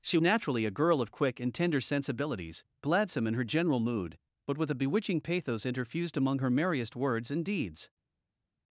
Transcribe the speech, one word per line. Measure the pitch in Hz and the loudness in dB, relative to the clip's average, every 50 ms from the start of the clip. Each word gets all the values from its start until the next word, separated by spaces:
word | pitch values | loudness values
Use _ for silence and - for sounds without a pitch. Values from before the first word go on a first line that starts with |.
She | - - - 165 | -2 2 2 4
naturally | 165 175 208 226 - 147 127 117 110 | 4 4 4 2 2 0 0 2 0
a | 107 | 0
girl | 95 139 151 170 170 139 | 0 2 4 4 4 2
of | 117 107 | 2 -2
quick | - - 151 135 123 - | 0 0 0 0 0 0
and | 123 127 120 | -4 -4 0
tender | - 170 175 156 135 | 0 0 2 2 0
sensibilities, | 120 - 147 143 139 - 123 113 143 156 127 95 85 82 80 - - _ _ _ | 0 0 -2 -2 0 -2 -2 -2 -2 -2 -2 -4 -6 -8 -10 -12 -16 _ _ _
gladsome | - 143 160 196 214 180 - 135 113 | -2 2 2 2 2 0 0 -2 0
in | 113 113 | 0 0
her | 120 127 | 0 -2
general | 107 147 160 175 175 139 120 | 0 0 2 2 2 2 2
mood, | 113 120 120 107 90 82 78 - _ _ _ _ _ | 2 0 0 0 -2 -4 -8 -14 _ _ _ _ _
but | - 143 | -6 -2
with | 147 160 143 | -2 -2 -2
a | 143 | 0
bewitching | 120 135 135 156 220 - - 180 156 | -2 0 0 0 0 0 0 -2 -2
pathos | - - 175 180 - - 120 110 - | 0 -2 -4 -2 -2 -2 -4 -2 -2
interfused | 127 123 131 123 117 - 165 170 165 - | -4 -2 -4 -6 -4 -4 -4 -4 -2 0
among | 143 135 131 135 131 | 0 0 2 2 0
her | 131 127 | 2 2
merriest | 123 139 165 185 170 131 117 - - | 2 2 2 2 0 -2 -4 -4 -4
words | 120 135 139 117 113 120 120 | -2 0 0 0 0 -2 -2
and | 143 131 110 | -4 -4 -2
deeds. | 196 208 185 120 87 76 - - - _ _ _ _ _ _ _ _ _ _ _ _ _ _ _ _ _ | -2 -2 -2 -2 -4 -6 -12 -16 -16 _ _ _ _ _ _ _ _ _ _ _ _ _ _ _ _ _